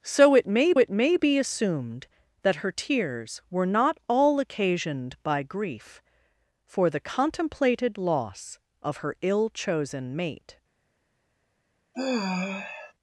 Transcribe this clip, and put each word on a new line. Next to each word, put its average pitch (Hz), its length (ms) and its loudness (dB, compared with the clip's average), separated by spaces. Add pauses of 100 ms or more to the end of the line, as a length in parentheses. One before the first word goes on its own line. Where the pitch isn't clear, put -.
So 285 320 6
it 233 120 6
may 254 320 4
it - 120 4
may 269 260 2
be 285 220 2
assumed 139 680 -4 (360)
that 190 140 2
her 185 160 -6
tears 135 680 -4 (100)
were 180 160 0
not 233 320 2 (100)
all 285 320 4
occasioned 170 800 -4
by 143 200 -2
grief 156 600 -10 (640)
for 180 260 2
the 147 100 -4
contemplated 262 960 0
loss 147 640 -4 (240)
of 143 160 -4
her - 240 -6
ill 202 280 0
chosen 139 640 -4
mate. 160 440 -8 (2500)